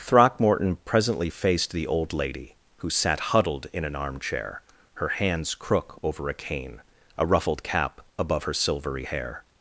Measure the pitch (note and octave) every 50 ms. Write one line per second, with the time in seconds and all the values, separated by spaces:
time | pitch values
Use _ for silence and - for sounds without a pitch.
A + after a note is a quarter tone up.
0 | - - B2 A#2+ A#2+ C3 - - A#2 G#2+ G#2 - F#2+ F#2+ F2+ - _ - - A2+
1 | G#2+ A#2+ G#2+ C2 F2 E2 - - - F#2+ F2+ E2 - - - E2+ D#2 C2 D#2 E2
2 | D#2+ - D#2+ D2 C#2 C2+ C2 C2+ B1+ - - _ _ _ _ _ - E2 - -
3 | - F2 D2+ - - - - A2+ G2 F2 D2 C#2 - - - F2+ D#2+ D2+ C#2+ C#2+
4 | C#2+ C#2+ C2+ C2+ - - - B1 G#1 G1+ G1+ - _ - _ _ _ _ _ -
5 | - D#2 - - G#2+ F#2+ E2+ E2 D#2 - - _ - - A2 F2+ - - - -
6 | - D#2+ D2+ - C#2+ C#2+ C#2 - - - D#2 C#2 B1+ C2+ A1+ A#1 - _ _ _
7 | _ _ _ - D#2+ E2 F2+ E2 - E2+ D2+ - - - - E2+ D2 C#2 - -
8 | - - _ - F2+ D2+ D#2 D2+ - D#2 D2 - - - D2+ C#2+ C2+ C#2+ C2+ C2
9 | B1+ - D#2 C#2 B1 A#1+ G#1+ - _ _ _ _